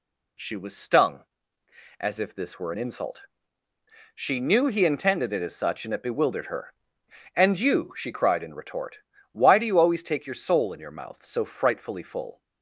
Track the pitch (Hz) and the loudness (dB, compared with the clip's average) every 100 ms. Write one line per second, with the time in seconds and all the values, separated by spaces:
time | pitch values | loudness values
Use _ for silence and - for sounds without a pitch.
0 | _ _ _ _ - 104 95 - - 160 | _ _ _ _ -10 -8 -8 -10 4 6
1 | 98 69 _ _ _ _ _ - - _ | 6 0 _ _ _ _ _ -20 -20 _
2 | 104 107 104 - 90 - 87 90 123 - | -6 -4 -6 -6 -8 -6 -6 -4 -6 -6
3 | - - - _ _ _ _ _ _ - | -8 -8 -20 _ _ _ _ _ _ -20
4 | - - - 127 131 220 277 208 170 143 | -20 -10 -6 -4 2 2 2 2 2 2
5 | 190 196 120 98 85 - 92 - 113 107 | 0 0 -2 -2 -4 -2 -2 -2 -6 -4
6 | 123 120 147 95 - 82 - _ _ _ | -4 -2 -2 -2 -6 -10 -10 _ _ _
7 | _ - - - 190 180 262 190 92 - | _ -20 -8 2 2 4 2 0 -2 -10
8 | 127 - 104 87 80 73 - 82 71 - | -10 0 2 2 -4 -12 -8 -8 -8 -12
9 | _ _ _ 107 131 202 226 185 170 170 | _ _ _ 4 6 6 6 4 4 2
10 | - 151 - 123 - 170 107 80 76 78 | -2 -4 -4 -10 0 2 2 -6 -12 -12
11 | 62 - - 120 107 - 127 117 - 95 | -14 -14 -6 -4 -4 2 0 2 -6 -8
12 | - 92 57 - _ _ | -8 -8 -8 -14 _ _